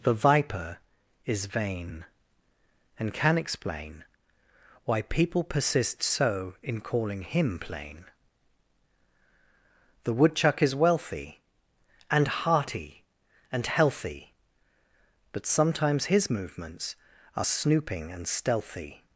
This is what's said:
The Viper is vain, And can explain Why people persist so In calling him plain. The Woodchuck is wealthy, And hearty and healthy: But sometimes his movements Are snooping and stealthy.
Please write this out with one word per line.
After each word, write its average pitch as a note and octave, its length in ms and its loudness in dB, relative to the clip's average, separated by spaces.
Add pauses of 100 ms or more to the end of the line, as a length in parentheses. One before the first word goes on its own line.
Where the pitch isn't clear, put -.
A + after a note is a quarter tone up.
The B2 100 4
Viper G#2+ 640 2 (480)
is G2+ 180 -2
vain, F2+ 600 -6 (920)
And A2 160 -4
can D#3+ 240 2
explain D#2 680 -8 (800)
Why A2 180 0
people E3+ 400 0
persist - 580 0
so F#2+ 640 0
In A2+ 180 -4
calling G#2+ 400 -2
him G#2 380 -2
plain. D2+ 460 -12 (2000)
The A#2 100 0
Woodchuck D3+ 500 4
is C3 100 4
wealthy, C3+ 680 0 (680)
And D3 180 4
hearty C3+ 760 -2 (480)
and A#2+ 160 -2
healthy: A2 680 0 (1000)
But - 120 -6
sometimes D3+ 600 2
his G3 280 2
movements F2 640 -6 (400)
Are G#2 100 -2
snooping G#2+ 680 0
and F2 160 -8
stealthy. - 760 -4 (120)